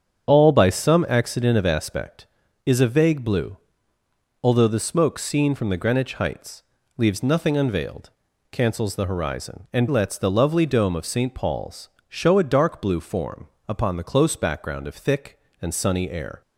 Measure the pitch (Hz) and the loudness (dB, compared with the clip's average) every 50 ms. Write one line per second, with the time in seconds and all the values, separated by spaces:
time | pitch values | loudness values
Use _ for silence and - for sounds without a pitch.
0 | _ _ _ _ _ - 143 147 151 156 143 127 98 95 - - - 151 160 175 | _ _ _ _ _ 4 6 8 8 8 8 6 6 6 4 2 2 4 4 4
1 | 170 - 123 120 117 - - 127 120 120 117 110 92 87 78 78 - - - 69 | 2 2 0 0 0 -2 -4 0 2 2 2 4 2 2 0 0 -4 -6 -8 -8
2 | 52 - _ - - _ _ _ _ _ _ _ _ 139 127 120 131 117 120 156 | -10 -10 _ -20 -20 _ _ _ _ _ _ _ _ 0 2 2 2 2 4 2
3 | 156 165 160 139 120 113 101 87 67 53 95 _ _ _ _ _ _ _ _ _ | 2 2 0 -2 -2 -2 -2 -2 -2 -4 -12 _ _ _ _ _ _ _ _ _
4 | _ _ _ _ _ _ _ _ - 123 120 120 117 110 110 110 - - - 170 | _ _ _ _ _ _ _ _ 0 2 4 6 4 4 2 -2 -6 -2 0 0
5 | 165 135 - - - - - 147 147 143 139 - 117 104 92 85 - 113 123 131 | 0 0 -2 -6 -10 -4 -2 0 0 0 -2 -2 -2 -4 -2 -2 -2 -2 0 0
6 | 127 - - - 101 76 - - _ - - - _ _ _ _ _ _ _ - | -2 -4 -6 -4 -4 -4 -4 -8 _ -20 -20 -20 _ _ _ _ _ _ _ 0
7 | 117 107 95 - - 127 156 165 - 165 147 143 139 131 101 85 71 53 - - | 0 0 0 0 -2 0 0 0 0 0 0 0 0 0 0 -2 -4 -4 -10 -14
8 | - - _ _ _ _ _ _ _ _ - - 123 113 - - 113 101 - - | -20 -20 _ _ _ _ _ _ _ _ -4 0 0 0 0 -2 -4 -4 -2 -4
9 | 98 90 95 87 78 71 65 64 - - - - 92 _ - 123 120 117 139 113 | -4 -2 -2 -2 -2 -4 -4 -6 -10 -12 -16 -18 -16 _ -2 -2 0 2 2 0
10 | 98 - - - - 98 95 110 131 151 160 170 170 139 127 117 104 95 87 80 | 0 -2 -4 -4 -2 0 2 2 2 2 2 0 0 2 2 2 2 2 0 -4
11 | - - - 120 123 127 _ - - 87 69 58 50 50 - - - _ _ _ | -6 -4 -4 -2 -4 -4 _ -4 -4 -4 -4 -4 -8 -12 -16 -18 -20 _ _ _
12 | _ _ - - - 165 185 202 175 123 135 135 156 170 - - - 101 90 82 | _ _ -14 -2 2 2 4 4 2 2 2 2 2 0 -2 -4 -4 -2 -2 -2
13 | - - - 92 76 55 - - - _ _ _ _ - 110 - 120 98 90 87 | -4 -6 -6 -6 -6 -6 -10 -14 -20 _ _ _ _ -10 -6 -4 -2 -2 -2 -4
14 | 85 - - 135 156 156 - - - 87 71 - - - 71 69 69 73 - - | -8 -2 2 2 2 2 0 -2 -4 -4 -4 -4 -8 -10 -8 -8 -10 -12 -14 -6
15 | - - 139 143 _ - _ _ _ _ _ _ - 85 82 - - 101 92 92 | -2 -2 -2 -2 _ -18 _ _ _ _ _ _ -8 -6 -6 -2 -2 0 0 0
16 | 90 - 92 85 67 50 - - _ _ _ | -4 -4 -6 -8 -10 -10 -14 -18 _ _ _